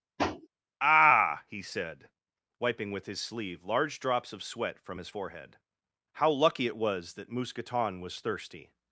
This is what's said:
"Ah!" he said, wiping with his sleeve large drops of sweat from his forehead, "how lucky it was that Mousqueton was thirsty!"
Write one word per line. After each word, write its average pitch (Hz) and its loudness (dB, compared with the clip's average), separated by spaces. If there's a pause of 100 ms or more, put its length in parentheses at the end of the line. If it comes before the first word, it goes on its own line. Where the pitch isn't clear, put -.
(800)
"Ah!" 135 8
he 101 -12
said, 82 -8 (500)
wiping 113 -2
with 98 -6
his 101 -8
sleeve 92 -8
large 131 -2
drops 123 -2
of 98 -14
sweat 113 -6
from 90 -12
his 87 -12
forehead, 82 -12 (580)
"how 151 4
lucky 139 2
it 110 -4
was 98 -2
that - -14
Mousqueton 117 -4
was 90 -12
thirsty!" 92 -8 (200)